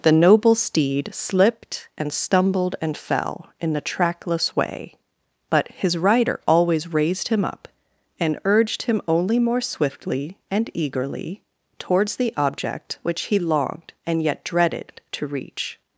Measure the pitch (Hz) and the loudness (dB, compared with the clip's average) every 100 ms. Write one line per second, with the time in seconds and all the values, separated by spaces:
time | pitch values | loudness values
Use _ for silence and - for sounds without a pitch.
0 | 165 160 170 214 226 226 - 165 139 139 | 6 6 8 8 6 2 0 -2 0 -2
1 | 143 - - 185 202 - - - - - | -4 -10 -4 4 2 2 -14 -14 -14 -6
2 | 147 - - 185 185 185 185 - 160 147 | -6 -4 0 2 2 0 -2 -2 -4 -6
3 | - 139 - - - _ 160 151 - - | -2 -2 -2 -8 -14 _ -4 -2 -4 -2
4 | 175 175 - 170 - - - - - _ | -2 -2 -4 -4 -2 -2 -4 -6 -12 _
5 | _ _ _ _ _ 156 - - 180 170 | _ _ _ _ _ -2 -2 -4 -2 0
6 | 185 240 226 - - 165 170 165 165 156 | 2 2 2 -2 2 4 4 0 0 0
7 | 156 185 - 214 165 - - _ _ _ | 0 -2 -2 0 -2 -6 -20 _ _ _
8 | _ _ 160 156 196 214 226 - - 220 | _ _ -2 0 2 2 2 -2 -2 -2
9 | - 165 185 233 233 240 - - 139 - | 0 0 2 2 2 0 -4 -2 -2 -2
10 | - 139 147 - _ 202 226 - 147 131 | -6 -4 -6 -12 _ -2 -2 -4 -2 -2
11 | 139 143 - 196 _ _ _ _ - 185 | -4 -6 -8 -12 _ _ _ _ 0 0
12 | 202 - 247 - 143 143 113 113 _ - | 0 -2 -2 0 -2 -2 -8 -8 _ -8
13 | - 170 - 202 170 151 131 - - _ | -6 -6 -2 0 2 0 -2 -6 -16 _
14 | - 165 156 143 - 175 170 117 - - | -4 0 0 -4 -2 0 0 0 -10 -18
15 | _ - 143 143 - - - - _ | _ -8 -6 -6 -8 -10 -10 -12 _